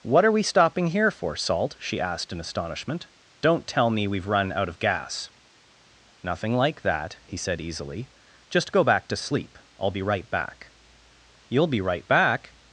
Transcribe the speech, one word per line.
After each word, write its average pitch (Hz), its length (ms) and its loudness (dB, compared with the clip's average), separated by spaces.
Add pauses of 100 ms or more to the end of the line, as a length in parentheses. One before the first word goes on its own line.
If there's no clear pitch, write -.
"What 147 220 6
are 220 60 4
we 214 100 2
stopping 175 460 2
here 202 240 2
for, - 240 -6
Salt?" 95 440 -2
she - 220 -6
asked 87 300 -6
in 90 80 -8
astonishment. 85 640 -8 (340)
"Don't 160 280 2
tell 117 240 2
me 107 160 0
we've 98 180 -2
run 98 260 2
out 92 160 0
of 85 120 -12
gas!" 87 500 -2 (960)
"Nothing 90 320 -2
like 135 260 0
that," 80 460 -2
he 98 100 -8
said 87 240 -4
easily. 80 480 -8 (400)
"Just - 220 -2
go 185 140 4
back 107 240 2
to 104 80 -2
sleep. - 420 -6 (180)
I'll 95 140 0
be 95 120 -4
right 98 280 -2
back." - 400 -6 (760)
"You'll 143 180 2
be 123 140 0
right 90 260 -2
back! 135 460 2 (200)